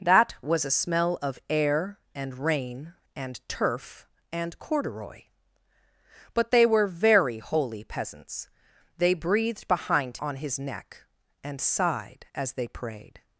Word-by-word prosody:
That 190 Hz, +5 st, +7 dB
was 155 Hz, +2 st, +1 dB
a 140 Hz, -, -3 dB
smell 170 Hz, +4 st, +2 dB
of 140 Hz, -2 st, -4 dB
air 155 Hz, +6 st, +1 dB, 0.2 s
and 135 Hz, -2 st, -7 dB
rain 145 Hz, +1 st, -2 dB, 0.2 s
and 130 Hz, -3 st, -7 dB
turf -, -, -3 dB, 0.2 s
and 170 Hz, 0 st, -4 dB
corduroy. 300 Hz, -2 st, -4 dB, 1.1 s
But 235 Hz, 0 st, +1 dB
they 235 Hz, -1 st, +8 dB
were 220 Hz, -2 st, +5 dB
very 185 Hz, -, +5 dB
holy 115 Hz, -3 st, -2 dB
peasants. -, -, -7 dB, 0.5 s
They 175 Hz, +1 st, +5 dB
breathed 210 Hz, +6 st, 0 dB
behind 150 Hz, -8 st, +1 dB
on 145 Hz, -2 st, -4 dB
his 140 Hz, -2 st, -3 dB
neck 135 Hz, -1 st, -9 dB, 0.3 s
and 140 Hz, -1 st, -8 dB
sighed -, -, 0 dB
as 135 Hz, -2 st, -3 dB
they 125 Hz, -2 st, -3 dB
prayed. 110 Hz, -3 st, -11 dB
155 Hz, 130 wpm, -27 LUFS, 135-180 Hz, 1.1 s, they